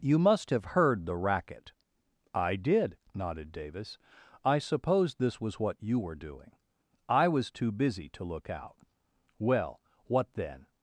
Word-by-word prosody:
You 145 +2 +5
must 205 +5 +5
have 120 -7 +1
heard 135 - +4
the 90 - -3
racket." 95 0 -2 0.6
"I 90 +2 +1
did," 185 - +2 0.2
nodded 80 -6 -7
Davis; 75 -2 -10 0.5
"I 140 +3 +5
supposed 160 0 +1
this 125 -3 0
was 110 -3 -5
what 105 -2 -1
you 115 +3 0
were 85 -8 -6
doing. 75 -3 -15 0.6
I - - +6
was 140 -8 +1
too 115 -3 -2
busy 100 - -1
to - - -12
look 85 -3 -8
out. - - -9 0.6
Well, - - +1 0.2
what - - +1
then?" 65 -1 -7
110 Hz, 155 wpm, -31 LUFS, 85-140 Hz, 0.6 s, I